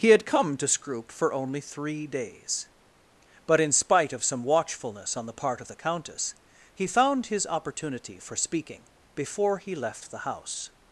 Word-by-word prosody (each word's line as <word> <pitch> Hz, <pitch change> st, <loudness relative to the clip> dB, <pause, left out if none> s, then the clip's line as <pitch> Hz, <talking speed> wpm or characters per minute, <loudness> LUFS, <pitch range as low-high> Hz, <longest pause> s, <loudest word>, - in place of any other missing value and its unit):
He 225 Hz, -, +7 dB
had 215 Hz, 0 st, +10 dB
come 275 Hz, -, +2 dB
to 140 Hz, -, -2 dB
Scroope 125 Hz, -4 st, +1 dB
for 160 Hz, -, 0 dB
only 135 Hz, +1 st, -3 dB
three 150 Hz, +1 st, -6 dB
days, 150 Hz, -, -4 dB, 0.8 s
but, 160 Hz, -1 st, +6 dB
in 155 Hz, -2 st, +4 dB
spite 150 Hz, 0 st, +6 dB
of 125 Hz, -1 st, -5 dB
some 125 Hz, -2 st, +1 dB
watchfulness 145 Hz, -8 st, 0 dB
on 120 Hz, -2 st, -7 dB
the 115 Hz, -, -11 dB
part 120 Hz, 0 st, -3 dB
of -, -, -14 dB
the -, -, -13 dB
Countess, 165 Hz, -1 st, -3 dB, 0.4 s
he 190 Hz, -, -3 dB
found 250 Hz, +4 st, +4 dB
his 205 Hz, -3 st, 0 dB
opportunity 145 Hz, -, -5 dB
for -, -, -12 dB
speaking 165 Hz, -3 st, -2 dB, 0.3 s
before 200 Hz, +7 st, 0 dB
he 190 Hz, 0 st, -8 dB
left 115 Hz, -9 st, -7 dB
the -, -, -11 dB
house. -, -, -6 dB
150 Hz, 175 wpm, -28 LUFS, 130-185 Hz, 0.8 s, had